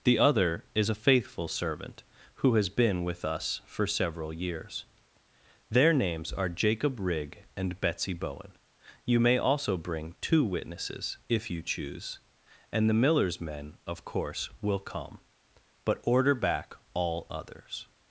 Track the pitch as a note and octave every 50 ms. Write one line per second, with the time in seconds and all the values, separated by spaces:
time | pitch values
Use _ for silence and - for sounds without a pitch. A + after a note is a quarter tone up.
0 | _ B2+ B2 - A#2+ C#3+ C3+ A2+ F#2 E2+ E2 - - - _ G#2+ G#2 G2+ G#2+ -
1 | - C#3 C3+ B2+ - - - - E2+ D#2+ - - F2 E2 D#2 - - - - -
2 | - _ _ - - - _ - - C3 A#2 A2 G2+ F#2+ - - A#2+ A2 F#2 F2
3 | F2 F2+ E2+ - - D#2+ D#2+ - - - - - - - - - G#2 F#2+ - -
4 | G2 F2 D#2+ E2+ D#2+ D#2 E2 E2 F2+ F2 E2+ D#2+ F2 G2+ - - - _ _ _
5 | _ _ _ _ _ _ _ _ _ _ _ _ _ _ A2 A#2+ C#3+ E3 E3 C#3
6 | G#2 F2+ E2 D#2+ D#2+ - - G2 F#2+ F2+ E2+ - - G#2+ A2+ A2 - C#3+ C3 A2+
7 | F#2+ F2+ E2+ D#2 D2+ D2 - - - - _ - F#2+ F#2 F2+ - - F2 E2 -
8 | - G2 F2+ E2+ E2+ D2+ C#2 D#2+ - - - _ _ _ _ _ _ - - _
9 | _ - A#2+ A#2 A#2 A#2+ B2+ B2 - A#2+ C#3+ C#3+ - - F#2+ E2+ D#2+ F2+ E2 D#2+
10 | D#2 D#2+ E2 _ - - D#3+ D#3+ C3 G2+ F2+ D#2+ - - E2+ - - - - -
11 | - - - - _ - A#2 G#2+ - - F2+ E2 D#2+ - - - D2 C#2+ - -
12 | - - - - _ _ _ _ _ _ - - _ _ - A2+ A2 A2 A2 A2
13 | B2 D3 E3 D3 G#2 F2+ E2+ - E2+ D#2+ D2+ D2 D2 D2+ D#2 - _ F2 F2 -
14 | - - - G2 E2 D2 D2+ - - - - - - G#2 G2 F#2+ - - - E2+
15 | C#2+ - F2+ - _ _ _ _ _ _ _ - _ _ _ _ _ - - -
16 | - B2+ A#2+ B2+ B2+ C#3 C#3 A#2+ G2+ F2 D#2+ D2 D#2 _ - - _ _ _ F2+
17 | F2 E2+ E2+ E2+ - - D#2+ D#2 D2+ - - - - - - - - _ _ _
18 | _ _